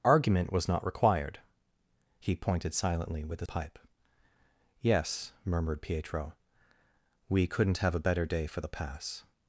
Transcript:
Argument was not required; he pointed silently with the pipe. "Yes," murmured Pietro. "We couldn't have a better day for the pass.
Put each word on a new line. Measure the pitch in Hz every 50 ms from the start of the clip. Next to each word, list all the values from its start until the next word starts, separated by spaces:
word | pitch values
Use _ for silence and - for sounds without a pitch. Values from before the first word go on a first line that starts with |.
| -
Argument | 117 143 160 143 120 98 90 90 -
was | 95 90 -
not | - 90 85 -
required; | 95 - - - 110 95 78 71 71 - - - _ _ _ _ _ _ _ _ _ _ _ _ _ _ _
he | - - 90
pointed | - - - 92 82 - 85 -
silently | - - 90 87 82 - - 82 78 76
with | 78 82 -
the |
pipe. | 87 - - 87 78 76 _ - - _ _ _ _ _ _ _ _ _ _ _ _ _ _ _ _ _ _ _
"Yes," | - 113 110 85 78 - - - - - _ _ _
murmured | 95 87 85 82 80 76 71
Pietro. | - - 87 78 76 - - 80 73 76 - _ _ _ _ _ _ _ _ _ _ _ _ _ _ _ _ _ _ _
"We | 98 95 92
couldn't | 87 - - 107 95 92 -
have | - 90 85
a | 85
better | 78 92 87 87 85
day | 80 85 82 78
for | 76 - 85
the | 78 -
pass. | - - 82 69 69 71 - - - - - _ _ _ _